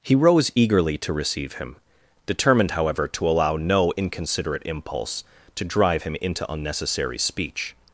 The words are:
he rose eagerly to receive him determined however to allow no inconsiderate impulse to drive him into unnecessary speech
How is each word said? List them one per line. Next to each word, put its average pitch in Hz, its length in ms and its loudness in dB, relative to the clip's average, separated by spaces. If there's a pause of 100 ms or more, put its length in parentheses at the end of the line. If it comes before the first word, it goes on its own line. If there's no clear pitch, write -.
he 135 120 4
rose 160 400 6
eagerly 95 440 4
to - 140 -4
receive 71 400 -4
him 65 240 -12 (480)
determined 107 460 4
however 78 380 0
to - 180 -2
allow 80 300 2
no 90 400 2
inconsiderate 87 680 -4
impulse - 580 -8 (320)
to 95 100 -6
drive 87 380 2
him 80 160 -6
into - 340 -4
unnecessary 76 680 -4
speech - 580 -6 (160)